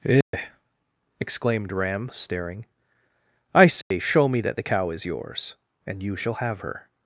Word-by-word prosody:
"Eh!" 135 +1 +3 0.8
exclaimed 110 -5 -2
Ram, 95 +5 -3
staring. 90 +3 -7 0.9
"I 190 0 +11
say, 115 - +1
show 145 - +4
me 125 -3 0
that - - -3
the - - -5
cow 95 -2 0
is 80 0 -8
yours, - - -5 0.3
and 95 +1 -8
you 100 0 -5
shall 115 +5 -4
have 115 -5 -3
her." - - -10
100 Hz, 155 wpm, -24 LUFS, 95-125 Hz, 0.9 s, I